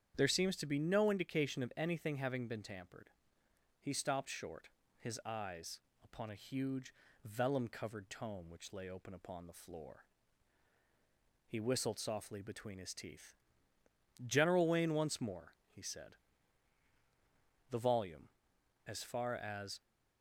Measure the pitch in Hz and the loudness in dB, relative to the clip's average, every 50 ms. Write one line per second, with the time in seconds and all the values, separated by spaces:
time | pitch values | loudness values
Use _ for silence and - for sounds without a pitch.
0 | _ _ - - 139 135 - - 185 190 185 - - 143 143 143 151 170 190 208 | _ _ 2 4 4 6 6 4 4 2 2 0 -2 0 0 2 2 4 6 6
1 | 214 208 202 190 170 - - 160 147 135 - 143 127 117 - - 156 170 170 160 | 6 6 4 2 0 0 2 2 2 2 0 -2 -2 -2 -2 -2 0 0 0 0
2 | - 160 147 135 135 131 127 127 120 110 117 110 98 - 104 92 90 _ - - | -2 -2 -2 0 0 0 0 0 -2 -2 -4 -6 -6 -8 -10 -10 -10 _ -16 -18
3 | 110 - _ _ _ _ _ _ _ _ _ _ _ _ _ _ _ 139 139 - | -18 -20 _ _ _ _ _ _ _ _ _ _ _ _ _ _ _ -2 -2 0
4 | - 147 139 135 135 - - - - 82 82 - - - _ _ _ _ _ _ | 2 2 2 2 0 -2 -6 -6 -6 -6 -8 -10 -14 -18 _ _ _ _ _ _
5 | - 120 110 - - 110 113 110 104 95 90 82 85 - - - _ _ _ _ | -6 -4 -4 -4 -4 -4 -2 -2 -2 -4 -4 -6 -8 -10 -10 -12 _ _ _ _
6 | - - - - 117 107 104 - - - 131 135 135 135 135 131 131 - _ - | -20 -16 -8 -8 -6 -6 -6 -10 -10 -4 -2 0 2 2 0 -2 -4 -8 _ -20
7 | - - - _ - 110 104 120 123 131 143 135 120 113 - - 123 107 113 107 | -20 -20 -20 _ -14 -8 2 4 4 4 4 2 2 0 -4 -4 -6 -4 -4 -8
8 | 98 - - - 123 110 104 92 85 82 85 85 - - - 98 95 92 92 92 | -10 -10 -8 -8 -6 -6 -6 -6 -8 -12 -12 -12 -12 -10 -8 -8 -6 -6 -8 -8
9 | _ - 95 90 - - 92 87 87 85 85 - - - 87 82 76 65 - - | _ -12 -12 -12 -10 -8 -8 -8 -8 -12 -14 -14 -12 -10 -10 -8 -8 -10 -12 -16
10 | - _ _ _ _ _ _ _ _ _ _ _ _ _ _ _ _ _ _ _ | -20 _ _ _ _ _ _ _ _ _ _ _ _ _ _ _ _ _ _ _
11 | _ _ _ _ _ _ _ _ _ _ - 110 107 120 131 123 - 120 101 - | _ _ _ _ _ _ _ _ _ _ -4 0 2 2 2 2 2 0 -2 0
12 | - 123 110 104 - - 107 101 98 107 98 - - 110 95 92 90 - - - | -2 -2 -2 -2 -4 -6 -8 -8 -8 -8 -10 -8 -8 -10 -10 -8 -8 -8 -8 -8
13 | - 87 - - - - - _ _ _ _ _ _ _ _ _ _ _ _ _ | -10 -10 -12 -14 -18 -20 -20 _ _ _ _ _ _ _ _ _ _ _ _ _
14 | _ _ _ - 127 123 123 139 156 175 180 180 170 160 165 165 165 165 156 151 | _ _ _ -12 -6 4 6 6 8 8 8 8 8 8 6 6 6 6 4 4
15 | 156 151 - - 127 107 92 85 80 - - _ _ _ _ 101 95 - - 80 | 4 2 2 0 -2 -2 -2 -4 -10 -14 -20 _ _ _ _ -10 -10 -8 -8 -8
16 | 69 52 - _ _ _ _ _ _ _ _ _ _ _ _ _ _ _ _ _ | -12 -14 -16 _ _ _ _ _ _ _ _ _ _ _ _ _ _ _ _ _
17 | _ _ _ _ _ _ _ _ _ _ _ _ _ - 127 117 113 123 120 117 | _ _ _ _ _ _ _ _ _ _ _ _ _ -4 -4 4 6 6 6 6
18 | 104 90 78 71 - - _ _ _ _ _ _ _ _ _ _ _ - 104 - | 4 0 -6 -12 -16 -20 _ _ _ _ _ _ _ _ _ _ _ -8 -8 -8
19 | - - - 120 123 123 120 - - 104 104 101 101 98 - - _ _ _ _ | -8 -4 -4 -2 0 0 -2 -2 -2 -4 -4 -4 -4 -6 -8 -10 _ _ _ _
20 | _ _ _ _ | _ _ _ _